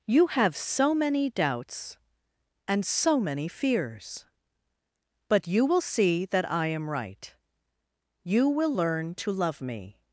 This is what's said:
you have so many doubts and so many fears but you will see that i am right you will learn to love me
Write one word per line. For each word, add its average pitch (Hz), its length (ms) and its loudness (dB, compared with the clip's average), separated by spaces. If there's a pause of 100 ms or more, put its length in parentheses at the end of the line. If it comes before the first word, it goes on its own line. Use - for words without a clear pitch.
you 294 200 6
have 208 300 2
so 285 380 0
many 285 340 0
doubts - 680 -4 (680)
and 202 180 0
so - 340 2
many 147 280 -2
fears 165 760 -4 (1040)
but 208 180 2
you 208 180 2
will 339 160 2
see 180 440 0
that 185 260 -2
i 160 160 0
am 156 220 -4
right 117 460 -8 (880)
you 226 260 2
will 302 240 0
learn 165 440 -2
to - 180 -4
love 175 280 -2
me 110 380 -8 (140)